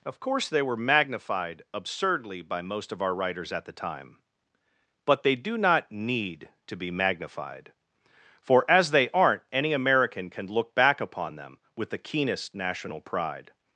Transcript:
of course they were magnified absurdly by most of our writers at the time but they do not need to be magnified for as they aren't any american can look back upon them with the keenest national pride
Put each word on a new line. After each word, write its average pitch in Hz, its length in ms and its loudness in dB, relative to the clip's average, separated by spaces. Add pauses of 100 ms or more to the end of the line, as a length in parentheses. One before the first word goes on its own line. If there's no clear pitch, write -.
of - 160 -10
course 262 300 -2
they 151 120 2
were 127 160 -2
magnified 113 840 0 (120)
absurdly 107 680 -6
by 87 200 -6
most 101 300 -8
of 95 100 -8
our 95 120 0
writers 90 380 -4
at 87 140 -6
the 87 60 -14
time 73 460 -10 (880)
but 139 180 4
they 135 120 4
do 202 220 -6
not 180 340 2
need 107 580 -6 (180)
to 104 100 -10
be 90 140 -6
magnified 82 840 -4 (680)
for 127 300 6
as 170 200 6
they 135 200 4
aren't 151 400 4
any 151 220 0
american 127 580 2
can 98 180 -10
look 113 280 -2
back 135 260 4
upon 85 340 -6
them 69 220 -16 (180)
with 110 140 -6
the 104 80 -8
keenest - 560 -4
national 92 480 -6
pride 78 500 -6 (240)